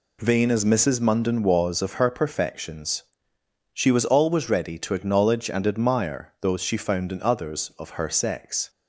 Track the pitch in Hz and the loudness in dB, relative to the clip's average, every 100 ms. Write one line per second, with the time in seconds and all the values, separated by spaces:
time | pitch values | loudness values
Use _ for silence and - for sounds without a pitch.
0 | _ _ 110 117 120 117 104 110 143 123 | _ _ 0 2 2 2 2 4 2 2
1 | 117 110 117 117 98 87 87 87 95 - | 0 2 0 0 2 2 2 -2 -6 0
2 | 123 - 147 - 82 - - 78 76 - | -2 0 -2 0 -4 -4 -12 -10 -8 -8
3 | _ _ _ _ _ _ _ - 135 123 | _ _ _ _ _ _ _ 0 4 4
4 | 113 135 160 165 123 101 85 82 - 95 | 4 4 4 0 2 0 0 -8 -4 -4
5 | 98 98 107 117 - 98 101 101 120 127 | 2 4 4 2 -2 0 0 2 0 0
6 | 87 69 - _ 95 92 - 110 - 92 | -2 -6 -12 _ -2 -2 -2 -4 -2 -2
7 | 92 92 110 120 80 78 - - 78 - | -2 -2 -2 -2 -4 -8 -10 -12 -12 -6
8 | 78 - 113 78 - - - _ | -4 -2 -4 -6 -8 -8 -8 _